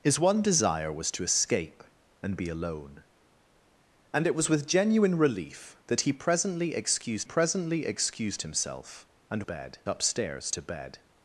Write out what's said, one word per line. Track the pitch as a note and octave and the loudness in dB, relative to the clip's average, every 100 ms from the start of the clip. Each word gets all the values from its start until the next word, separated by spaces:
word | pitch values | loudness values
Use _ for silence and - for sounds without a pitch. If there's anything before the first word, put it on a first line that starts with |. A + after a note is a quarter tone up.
His | D3+ C#3 | 4 4
one | F3 G#3+ | 4 4
desire | G#3 E3 G2+ D#2+ D#2 | 4 4 4 2 -2
was | D2+ E2 | -4 -6
to | - | -4
escape | F2 - - A2+ D#2+ - - _ _ _ | 0 0 2 0 0 -12 -20 _ _ _
and | G2 | -6
be | F#2 F2 | -4 -4
alone, | E2 E2+ D#2 C#2+ C#2+ - _ _ _ _ _ _ _ _ _ _ | -4 -4 -6 -10 -18 -20 _ _ _ _ _ _ _ _ _ _
and | C#3+ | 0
it | E3 | 2
was | D3 D#3 | 2 2
with | D#3 C#3+ | 2 4
genuine | F#3 G#3+ A3 G3 E3+ | 2 4 4 4 6
relief | D3+ G2 D#2 - - - - | 4 4 -6 -12 -18 -20 -2
that | A#2+ | 0
he | C#3+ | 2
presently | C#3 - E3+ G3+ E3+ E3+ | 0 2 2 0 -2 -2
excused | - - - - G#3 | -2 0 -2 0 -4
presently | - - E3 F#3 E3 E3 | -2 0 2 0 -2 -2
excused | - G2+ - - A2 - | -2 -2 -4 -2 -4 -4
himself | D#2+ D2 D2 C2 - - - _ _ | -4 -4 -4 -8 -12 -18 -20 _ _
and | G#2+ | -6
bed | G#2 D#2+ C2 - - | -4 -8 -10 -8 -6
upstairs | F2+ - - F#2+ C2+ - | -2 -2 0 -4 -4 -6
to | - | -8
bed. | D2 E2 C2+ - _ _ | -8 -10 -10 -16 _ _